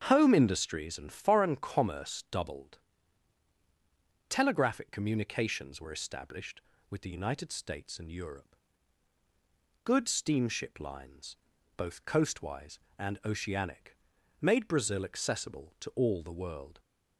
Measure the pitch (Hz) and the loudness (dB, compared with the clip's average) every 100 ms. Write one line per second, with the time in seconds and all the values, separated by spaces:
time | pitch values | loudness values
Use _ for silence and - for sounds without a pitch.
0 | - 269 294 190 113 92 - 80 78 - | 6 8 10 10 8 4 -2 -6 -6 -10
1 | 73 - - 214 190 139 - - 110 73 | -12 -2 4 6 4 0 0 2 2 -2
2 | 69 - - 98 80 69 69 - _ _ | -8 -12 -4 -4 -4 -8 -16 -20 _ _
3 | _ _ _ _ _ _ _ _ _ _ | _ _ _ _ _ _ _ _ _ _
4 | _ _ _ - 269 160 123 - - - | _ _ _ 0 2 2 0 0 -10 -4
5 | 104 110 101 - 113 - 67 73 80 76 | 0 0 0 -2 -2 -2 -8 -12 -10 -8
6 | - 65 65 76 - - _ _ _ 101 | -8 -10 -10 -12 -12 -16 _ _ _ -10
7 | 101 87 101 131 165 - - 76 - - | -8 -6 -4 -4 -6 -10 -8 -10 -10 -14
8 | 82 85 85 69 _ _ _ _ _ _ | -10 -8 -8 -12 _ _ _ _ _ _
9 | _ _ _ _ _ _ _ _ - 262 | _ _ _ _ _ _ _ _ 2 2
10 | 233 - - 147 120 - - - 73 69 | 2 -2 2 2 2 -2 -8 -10 -10 -10
11 | 67 67 - - _ _ _ - 87 - | -14 -18 -18 -18 _ _ _ -6 -6 -6
12 | - 151 156 - 76 69 73 - _ - | 0 2 2 -2 -10 -10 -14 -20 _ -6
13 | 98 101 107 104 - 98 92 - - _ | -6 -4 -4 -4 -2 -2 -2 -6 -20 _
14 | _ _ _ _ 160 247 - 156 104 98 | _ _ _ _ 2 2 2 0 0 -2
15 | 95 - - 110 - 65 71 _ - - | -4 -4 -4 -4 -6 -12 -16 _ -8 0
16 | 123 92 80 85 90 76 69 - _ _ | 2 2 -4 -8 -6 -8 -12 -18 _ _
17 | _ | _